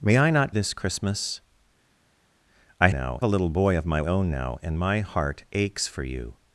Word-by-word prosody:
May 110 +3 +6
I 150 +4 +6
not 140 -7 +3
this 105 -1 -1
Christmas? 100 +1 -3 1.4
I 90 0 +8
now 65 -2 -5
a - - +4
little 100 -4 +2
boy 95 +2 +3
of 80 - -4
my 75 -2 0
own 90 +3 0
now, 65 -3 -5
and 80 -1 -4
my 100 +4 +1
heart 80 -8 -3
aches 100 0 0
for - - -8
you. 65 -2 -9
90 Hz, 185 wpm, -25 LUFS, 70-100 Hz, 1.4 s, I